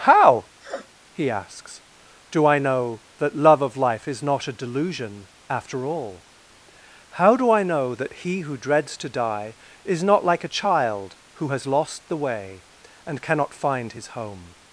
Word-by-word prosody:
"How," 410 Hz, -, +8 dB, 0.6 s
he -, -, -2 dB
asks, 470 Hz, 0 st, -9 dB, 0.5 s
"do 155 Hz, -3 st, +3 dB
I 145 Hz, -1 st, +6 dB
know 125 Hz, -5 st, -1 dB, 0.2 s
that 145 Hz, -1 st, -2 dB
love 150 Hz, -1 st, +7 dB
of 135 Hz, -1 st, -2 dB
life 125 Hz, -2 st, -1 dB
is 145 Hz, 0 st, -6 dB
not 140 Hz, -1 st, -1 dB
a 140 Hz, -, -6 dB
delusion 125 Hz, -, -6 dB, 0.2 s
after 130 Hz, -1 st, -5 dB
all? 135 Hz, -, -7 dB, 1.0 s
How 215 Hz, +6 st, +8 dB
do 250 Hz, -3 st, +4 dB
I 215 Hz, -2 st, +4 dB
know 140 Hz, -8 st, -1 dB
that 130 Hz, +7 st, -9 dB
he 180 Hz, +1 st, -3 dB
who 150 Hz, -5 st, -8 dB
dreads 145 Hz, +3 st, -1 dB
to -, -, -7 dB
die 110 Hz, -2 st, -4 dB, 0.3 s
is 180 Hz, -3 st, -2 dB
not 200 Hz, +1 st, +5 dB
like 175 Hz, -1 st, +1 dB
a 170 Hz, -, -9 dB
child 105 Hz, -, 0 dB, 0.3 s
who 155 Hz, -, -2 dB
has 140 Hz, -2 st, -4 dB
lost 140 Hz, +3 st, -2 dB
the 170 Hz, -, -3 dB
way, 100 Hz, -, -6 dB, 0.4 s
and -, -, -8 dB
cannot 155 Hz, -3 st, -1 dB
find 125 Hz, -6 st, -3 dB
his 115 Hz, -2 st, -13 dB
home? 100 Hz, -7 st, -13 dB
140 Hz, 165 wpm, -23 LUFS, 115-160 Hz, 1.0 s, How